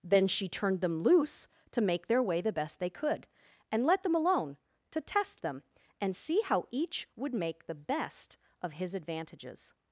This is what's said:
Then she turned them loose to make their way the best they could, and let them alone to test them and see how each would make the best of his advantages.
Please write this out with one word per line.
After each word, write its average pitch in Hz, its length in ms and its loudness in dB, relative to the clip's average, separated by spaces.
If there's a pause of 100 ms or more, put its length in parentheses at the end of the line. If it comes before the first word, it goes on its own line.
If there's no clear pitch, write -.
Then 190 240 6
she 190 220 0
turned 190 320 0
them 165 220 0
loose 302 440 4 (240)
to 240 100 0
make 180 260 0
their 254 160 2
way 175 180 0
the 202 100 0
best 156 280 -4
they 180 100 -2
could, 240 380 -4 (440)
and 233 140 2
let 359 180 4
them 330 120 4
alone 311 420 2 (340)
to 311 100 -2
test - 400 -4
them 143 220 -4 (360)
and 190 160 0
see 349 300 0
how 190 260 0
each - 460 -4
would 247 180 -4
make 165 320 -2
the 165 80 -8
best 151 640 -6 (240)
of 160 120 -6
his 175 200 -4
advantages. 160 800 -8 (180)